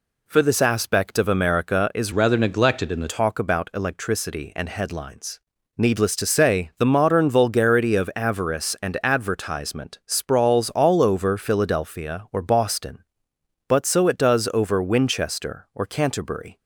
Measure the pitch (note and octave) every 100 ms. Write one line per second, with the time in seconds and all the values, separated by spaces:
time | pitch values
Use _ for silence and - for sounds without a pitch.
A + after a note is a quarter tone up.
0 | _ _ _ D#3 C#3+ C3 B2+ A#2 - G#2
1 | F#2+ - G2+ F#2+ F2+ F2 - F#2+ G2+ -
2 | G#2 F#2+ A2+ A#2 A2 G2+ B2+ B2+ E2 E2+
3 | E2 - A2 - F2+ E2+ - G2+ F#2+ F2
4 | - G#2+ - D#2+ C#2+ - E2+ - F#2 E2+
5 | C#2 B1+ - - _ _ _ - A#2 A2
6 | G#2 - G2 - D3+ F#2+ F2 _ B2 C#3
7 | D#3+ E3 D#3 B2+ B2 A#2 A2+ A#2+ A#2 G2+
8 | F2+ A2+ A2+ G2+ E2+ D#2+ - - G2 F2
9 | B2+ C3+ G#2 F2+ - D2 C#2+ D2+ C2 -
10 | - - - B2+ A#2+ A#2+ A2+ - D3+ F3+
11 | A#2+ F#2+ F#2+ G2 - G#2 G2 E2+ D#2 -
12 | D#2 E2+ G#2 F#2+ F2+ A#2 G#2+ - - -
13 | _ _ _ _ _ _ _ C3 - F3
14 | F3+ - B2+ A#2+ A2 A2+ G#2 G2 F#2 A#2+
15 | C3 - E2 - D2 - _ - G2 -
16 | D3 A2+ E2+ D2 - -